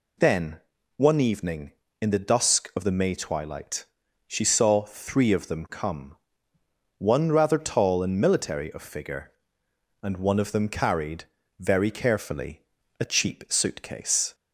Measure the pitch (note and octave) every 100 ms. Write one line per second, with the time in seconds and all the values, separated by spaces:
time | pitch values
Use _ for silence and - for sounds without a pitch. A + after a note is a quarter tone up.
0 | _ _ E3 F#2+ D#2+ D#2+ _ _ _ -
1 | C#3+ D#3 B2 G2 F2 D#2+ D2 _ _ _
2 | G#2+ G2+ F#2+ A#2+ - - - - G2 F#2
3 | F#2+ F2+ - D#2 D2+ C#2+ - - - _
4 | _ _ _ - A2 - A2 G#2 G#2 -
5 | - C#3 A#2+ F#2 - D#2+ D#2 - G#2 D2+
6 | C#2 D#2 _ _ _ _ _ _ _ _
7 | G2 B2+ D#3+ D#3 D#3 D#3 - - F#2+ F2+
8 | F#2 F#2+ D#3 F#3 - D2 D#2 D2 - D#2
9 | D2 C#2 C#2 _ _ _ _ _ _ _
10 | G2+ F#2 G2 G2+ G2+ G#2+ G#2+ - A#2 F2
11 | D2+ E2 - _ _ _ F#2+ F#2+ G#2 -
12 | B2+ G#2+ - D2 C2+ C#2+ _ _ _ _
13 | - - F#2 - - - - - - -
14 | - - - _ _